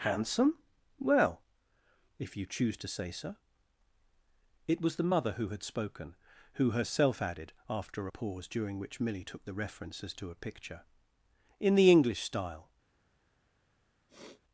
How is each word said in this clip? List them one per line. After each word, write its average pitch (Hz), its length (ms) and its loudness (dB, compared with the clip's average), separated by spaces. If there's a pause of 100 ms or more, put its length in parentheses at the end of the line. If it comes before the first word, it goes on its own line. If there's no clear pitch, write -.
"Handsome? 233 560 2 (400)
Well, 262 460 2 (720)
if - 180 -8
you 98 120 -4
choose 117 300 -2
to - 100 -10
say 90 240 -6
so." 185 240 -10 (1300)
It 165 140 -2
was 160 140 -2
the 175 160 0
mother 131 240 2
who 104 160 -4
had 104 120 -8
spoken, - 540 -8 (380)
who 127 180 2
herself 120 500 0
added, 87 300 -4 (180)
after 104 380 -6
a 95 60 -6
pause 92 400 -8
during 101 320 -4
which - 180 -10
Milly 107 240 -4
took - 220 -14
the 98 100 -10
reference 95 480 -8
as 98 120 -10
to 90 180 -10
a - 100 -16
picture: - 420 -12 (760)
"In 196 160 4
the 190 160 10
English 123 320 6
style." 85 480 -6 (1800)